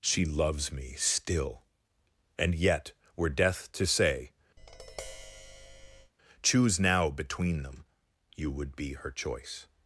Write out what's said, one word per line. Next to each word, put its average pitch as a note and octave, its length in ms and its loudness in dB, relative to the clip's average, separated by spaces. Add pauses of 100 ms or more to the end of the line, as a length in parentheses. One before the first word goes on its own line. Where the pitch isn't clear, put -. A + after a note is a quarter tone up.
She - 220 2
loves D#2 460 0
me C2 260 -10
still! - 640 -2 (720)
and F2 200 2
yet, D#2+ 380 0 (220)
were E2+ 140 0
Death F#2 440 2
to G2 120 0
say, C#2+ 460 2 (2000)
"Choose A#2+ 380 4
now F#2 320 4
between D2+ 520 -2
them!" C2+ 220 -14 (520)
you D2+ 160 -4
would C#2 240 -6
be C#2 160 -8
her C2 180 -10
choice. - 560 -8 (180)